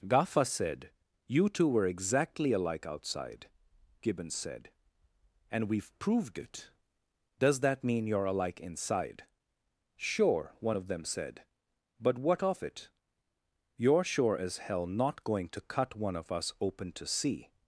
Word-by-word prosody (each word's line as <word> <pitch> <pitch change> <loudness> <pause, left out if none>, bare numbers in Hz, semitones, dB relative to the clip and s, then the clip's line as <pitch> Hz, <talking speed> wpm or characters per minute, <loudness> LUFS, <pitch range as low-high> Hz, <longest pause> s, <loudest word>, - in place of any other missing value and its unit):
"Gaffa - - +5
said - - -2 0.4
you 160 - +5
two 180 -5 +3
were 115 -8 +4
exactly 130 - +1
alike 85 -6 0
outside," 75 -2 -6 0.5
Gibbons 85 -4 -3
said. - - -7 0.8
"And 110 -1 -1
we've 105 -2 -3
proved 220 0 +1
it. - - -11 0.7
Does 135 0 +5
that 135 -1 +2
mean 115 -3 +1
you're 100 -2 +1
alike 95 -2 -1
inside?" 85 -4 -4 0.7
"Sure," - - +2
one 110 -2 0
of 95 -2 -4
them 85 -5 -5
said. - - -5 0.6
"But 125 0 +3
what 170 +9 +2
of 190 -1 0
it? - - -9 0.9
You're 140 +9 +6
sure 150 -10 +3
as 90 -1 -4
hell 85 -1 -3
not 125 - 0
going 100 -6 -1
to 100 - -9
cut 130 +3 -2
one 105 -3 -3
of 80 - -8
us - - -1
open 95 -2 -4
to - - -10
see!" - - -1
110 Hz, 145 wpm, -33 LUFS, 90-135 Hz, 0.9 s, You're